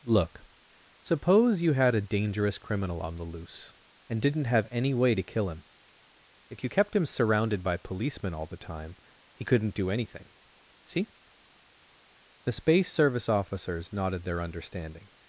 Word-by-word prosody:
"Look, 100 - +1 0.5
suppose 190 +6 +4
you 165 -3 +4
had 130 -2 +5
a 110 - +2
dangerous 105 0 -1
criminal 95 -6 -4
on 80 +1 -6
the 85 - -8
loose, 85 0 -11 0.3
and 110 -1 -3
didn't 145 0 +2
have 115 -3 +3
any 125 +3 0
way 125 -1 +4
to 95 - -1
kill 100 +1 -2
him. 80 0 -12 0.8
If - - -14
you 125 - -1
kept 205 - +2
him 195 - +4
surrounded 110 -7 +2
by 90 -1 0
policemen 95 +2 -5
all 80 -1 -6
the 85 - -12
time, 85 -3 -11 0.4
he - - -9
couldn't 110 -5 +2
do 95 -2 -1
anything. 115 +3 -4 0.5
See?" - - -2 1.4
The 125 - 0
Space 170 - +4
Service 135 -8 +3
Officers 95 -4 -2
nodded 95 -3 -2
their 85 -2 -3
understanding. 85 -1 -9
105 Hz, 155 wpm, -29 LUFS, 90-125 Hz, 1.4 s, had